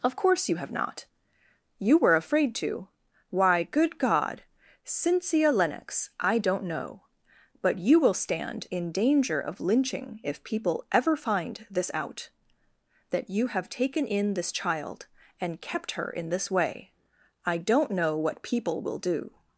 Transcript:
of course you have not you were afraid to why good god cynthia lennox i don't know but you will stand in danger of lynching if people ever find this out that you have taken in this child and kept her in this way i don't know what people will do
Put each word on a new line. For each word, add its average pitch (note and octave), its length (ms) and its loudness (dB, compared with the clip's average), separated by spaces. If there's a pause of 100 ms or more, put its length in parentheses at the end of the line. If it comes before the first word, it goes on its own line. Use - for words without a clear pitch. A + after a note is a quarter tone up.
of C4 120 0
course F#4 340 2
you E3 60 2
have D#3+ 160 -8
not - 340 -4 (720)
you A#3 200 4
were F#3 180 6
afraid C#4 400 0
to F3 320 -4 (440)
why F3+ 340 2
good D#4 340 0
god - 440 0 (420)
cynthia E4 680 2
lennox - 600 -2 (100)
i G#3+ 180 2
don't F#3+ 260 0
know E3+ 380 -6 (580)
but - 160 2
you B3 220 6
will B3 160 6
stand - 560 -6
in F3 220 -4
danger A#3+ 480 2
of - 200 -8
lynching A3 600 -2
if - 220 -6
people G#3+ 480 -2
ever C#4+ 240 4
find G3 520 -4
this F3+ 240 -2
out - 360 -8 (840)
that - 180 -2
you A3 200 0
have F#3+ 200 -2
taken C4+ 380 -2
in G3+ 280 0
this F3 180 -4
child - 560 -4 (320)
and E3+ 200 -4
kept - 320 -6
her - 160 -4
in E3 200 -6
this F#3 240 -4
way - 400 -2 (520)
i E3+ 140 -2
don't G#3+ 320 2
know E3 260 0
what D#3 280 -2
people A#3 360 -2
will - 200 -6
do - 320 -2 (240)